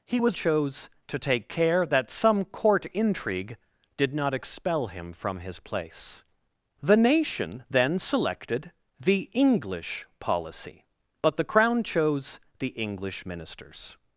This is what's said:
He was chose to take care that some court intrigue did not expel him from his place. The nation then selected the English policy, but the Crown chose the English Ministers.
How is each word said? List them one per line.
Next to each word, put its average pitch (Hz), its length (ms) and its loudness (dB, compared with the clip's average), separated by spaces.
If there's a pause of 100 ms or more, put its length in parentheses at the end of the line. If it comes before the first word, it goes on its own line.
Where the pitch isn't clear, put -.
He 247 140 0
was 233 200 2
chose 151 560 0 (200)
to 139 100 -4
take 123 300 -2
care 170 380 2
that 135 240 0
some 208 340 2
court - 420 2
intrigue 113 720 -2 (400)
did 139 160 0
not 143 220 0
expel 143 520 -2
him 85 260 -10
from 95 260 -4
his 90 200 -10
place. - 640 -8 (580)
The 190 160 6
nation 226 720 2
then 135 300 4
selected 139 760 -2 (260)
the 190 340 2
English 135 760 0 (120)
policy, 85 680 -4 (360)
but 151 160 2
the 156 80 0
Crown 233 380 4
chose 151 560 -2 (200)
the 131 100 -4
English 98 560 -6
Ministers. - 720 -12 (200)